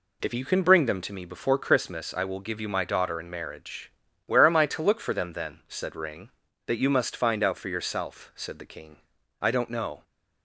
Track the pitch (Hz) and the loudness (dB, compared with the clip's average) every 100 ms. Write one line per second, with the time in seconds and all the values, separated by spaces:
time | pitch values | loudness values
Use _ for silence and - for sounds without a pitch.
0 | _ _ - 117 - 190 180 185 127 98 | _ _ -4 -4 2 2 6 6 6 0
1 | - 101 87 90 - 139 - 139 - 85 | -4 -10 -10 -4 0 0 4 2 2 -8
2 | - 87 95 95 98 110 107 95 90 98 | -6 -6 -4 -4 -6 -6 -2 -2 0 -2
3 | 90 82 85 87 78 73 - - - _ | -2 -4 -8 -8 -8 -10 -14 -14 -16 _
4 | _ _ - 120 147 170 151 - 165 226 | _ _ 2 8 8 6 2 2 0 0
5 | - 98 87 85 78 71 _ - 80 80 | -2 -2 -2 -4 -8 -10 _ -8 -8 -6
6 | 78 78 107 _ _ _ - 117 131 135 | -8 -8 -16 _ _ _ -4 0 2 2
7 | 117 - 120 110 101 90 101 90 - 101 | 0 -2 0 2 0 0 -4 -4 -4 -4
8 | 82 - - - - 78 76 85 78 76 | -6 -10 -20 -12 -12 -10 -14 -14 -16 -20
9 | _ _ _ _ 110 123 120 117 92 76 | _ _ _ _ 0 0 -2 -4 -6 -8
10 | _ _ _ _ | _ _ _ _